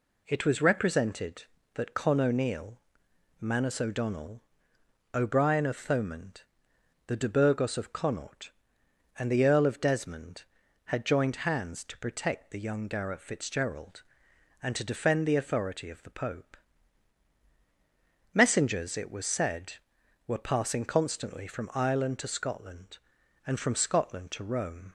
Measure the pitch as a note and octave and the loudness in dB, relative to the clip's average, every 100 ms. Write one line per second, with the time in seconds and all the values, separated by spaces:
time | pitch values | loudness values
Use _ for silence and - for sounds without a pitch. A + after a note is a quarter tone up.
0 | _ _ - C#3+ D3+ C3 D#3+ G3+ F#3 D#3 | _ _ -4 0 2 4 4 4 2 2
1 | A2 - F2 - - _ _ - B2 - | 2 -2 -8 -8 -20 _ _ -6 -4 0
2 | D#3 C#3 C3 B2 C3 E2+ F2+ A#2 _ _ | 2 4 4 2 0 -2 -8 -16 _ _
3 | _ _ _ _ A2 A#2 C3 - A#2 G#2+ | _ _ _ _ -2 0 0 0 -2 0
4 | A2+ F2 D#2 A#2 _ _ _ _ _ _ | -2 -4 -8 -14 _ _ _ _ _ _
5 | _ B2 A#2 C3+ D3 D3+ D3 - - C3+ | _ -2 2 4 4 4 2 -2 0 0
6 | G2+ E2 F#2+ - _ _ _ _ _ _ | 0 -6 -12 -18 _ _ _ _ _ _
7 | - A#2 B2 C#3 C#3+ C#3 B2+ - - - | -6 -2 0 4 4 4 0 -2 -8 -2
8 | D#3 G2 - _ - _ _ _ _ _ | -2 -2 -6 _ -20 _ _ _ _ _
9 | _ - A#2+ B2 C3 D3 D3 A#2+ C#3+ C3 | _ -6 2 4 6 6 4 2 0 0
10 | - D#2+ E2 F#2 - _ _ _ - B2 | -4 -12 -12 -18 -20 _ _ _ -4 -4
11 | - C#3 C3+ B2+ E3+ D3 F2 E2 - - | 2 4 4 0 -2 -2 -2 -10 -14 -8
12 | A#2+ - F3 A#2+ _ G2+ A2 G#2+ G#2+ G#2+ | -8 -4 -4 -4 _ -8 -6 -4 -4 -4
13 | F#2+ F#2 - A2+ - C#3+ B2+ D2+ E2+ - | -4 -6 -8 -10 -6 -2 -2 -4 -14 -18
14 | _ _ _ _ _ _ C3 A#2 A#2 A2+ | _ _ _ _ _ _ -4 -4 -4 0
15 | D#3+ D#3 D#3 D3 - B2+ F#2+ - E2+ E2 | 2 4 4 2 2 -2 -2 -6 -12 -14
16 | - - B2+ F2 - - _ _ _ _ | -16 -6 -6 -6 -14 -20 _ _ _ _
17 | _ _ _ _ _ _ _ _ _ _ | _ _ _ _ _ _ _ _ _ _
18 | _ _ _ G3 A#3+ - C3+ G2+ F2 - | _ _ _ 4 6 6 4 0 -4 -8
19 | - G#2 - - D3 E2+ F2+ - _ _ | -8 -8 -6 0 0 -2 -10 -18 _ _
20 | _ _ - A2+ - B2+ A2 A#2+ A2+ D#3+ | _ _ -6 -6 0 0 0 -2 2 2
21 | D#3 - - F2+ G2 - A2 C3+ B2+ C3+ | 2 -4 -8 -8 -10 -8 -6 0 2 2
22 | C3 B2+ - - C3 - G2 F2 F#2+ - | 0 -2 -6 -4 -4 -6 -10 -16 -18 -20
23 | _ _ _ _ - C3 C3+ A#2 - F3 | _ _ _ _ -4 -2 0 0 2 2
24 | - F#2 F2+ - G2+ B2 F#2 E2+ F#2+ | 2 -8 -10 -10 -4 -4 -4 -8 -14